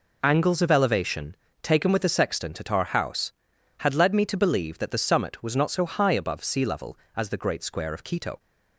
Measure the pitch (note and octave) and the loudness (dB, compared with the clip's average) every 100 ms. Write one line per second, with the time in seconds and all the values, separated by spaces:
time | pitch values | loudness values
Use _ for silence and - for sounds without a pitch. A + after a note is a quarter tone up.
0 | _ _ - D#3 E3+ F3 E3 D3 C3 A2 | _ _ 2 4 4 2 4 4 4 2
1 | F2 - D2+ - _ _ - D#3+ F#3 F#3+ | 0 -6 -10 -14 _ _ 0 2 4 2
2 | F3+ - C#3+ - D#2+ D#2+ - G2+ F2+ - | 2 0 0 -2 -6 -8 -2 0 2 0
3 | C#2+ - - _ _ _ _ _ D3 C#3 | -2 -4 -6 _ _ _ _ _ -2 2
4 | F#3+ G#3 G#3 F#3 F#3+ A2+ D#2+ E2 G#2+ A2+ | 2 4 0 0 2 2 -2 -6 -4 -2
5 | - D#3+ F#2+ - A#2 B2+ D3 - F3 - | 2 0 0 -8 -4 0 0 0 -2 2
6 | G3+ A#2 F2 D2+ - C3+ A#2+ D2+ A#1+ - | 2 2 -2 -4 -4 -2 -2 -2 -8 -14
7 | _ - G#2 G2+ G2+ E2 - - D#2+ D#2 | _ -6 -4 -2 -2 -4 -6 -6 -6 -6
8 | - F3 - - _ _ _ | -6 -6 -6 -10 _ _ _